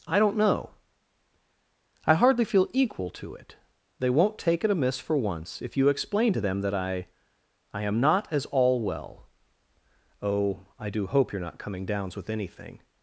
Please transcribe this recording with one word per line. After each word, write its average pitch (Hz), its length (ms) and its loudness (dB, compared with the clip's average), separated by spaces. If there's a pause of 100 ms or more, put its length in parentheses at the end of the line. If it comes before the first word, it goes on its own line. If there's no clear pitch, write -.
"I 175 120 2
don't 214 180 4
know 185 340 2 (1300)
I 156 100 6
hardly 233 300 4
feel 190 280 2
equal 240 380 -2
to - 240 -10
it. - 220 -18 (420)
They 131 100 2
won't 175 300 2
take 170 240 0
it 208 80 2
amiss 135 280 0
for - 160 -2
once 92 460 -2
if 120 160 -4
you 135 120 4
explain 202 440 0
to 123 80 0
them 98 220 0
that 98 120 -2
I 92 340 -2 (680)
I 101 100 -4
am 104 160 0
not 165 320 0
as 147 160 -2
all 127 340 2
well." 80 460 -6 (920)
"Oh, 101 400 0 (180)
I 107 100 -6
do 101 180 -2
hope 135 240 2
you're 95 100 -4
not 87 180 -8
coming 95 260 -8
downs 98 300 -4
with 95 140 -8
anything!" 92 520 -8 (220)